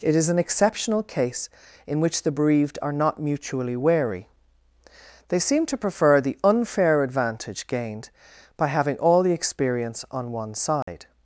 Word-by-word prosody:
It 155 Hz, -, +2 dB
is 160 Hz, +1 st, +3 dB
an 175 Hz, 0 st, +2 dB
exceptional 215 Hz, +4 st, +1 dB
case 125 Hz, -, -3 dB, 0.4 s
in 145 Hz, +1 st, -3 dB
which 165 Hz, +1 st, 0 dB
the 160 Hz, -, 0 dB
bereaved 150 Hz, 0 st, +2 dB
are 145 Hz, -, -3 dB
not 150 Hz, +1 st, 0 dB
mutually 140 Hz, -4 st, -4 dB
wary. 145 Hz, -, 0 dB, 1.0 s
They 180 Hz, -, +1 dB
seem 290 Hz, -, +2 dB
to 270 Hz, -, -3 dB
prefer 175 Hz, -, +4 dB
the 135 Hz, -1 st, -3 dB
unfair 195 Hz, -8 st, +3 dB
advantage 120 Hz, -6 st, -4 dB
gained 115 Hz, -4 st, -6 dB, 0.5 s
by 155 Hz, -, +1 dB
having 145 Hz, -2 st, 0 dB
all 170 Hz, +2 st, +5 dB
the 185 Hz, -, +3 dB
experience 125 Hz, -8 st, -2 dB
on 130 Hz, -2 st, -7 dB
one 110 Hz, -2 st, -8 dB
side. 125 Hz, -, -3 dB
150 Hz, 155 wpm, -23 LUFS, 125-170 Hz, 1.0 s, all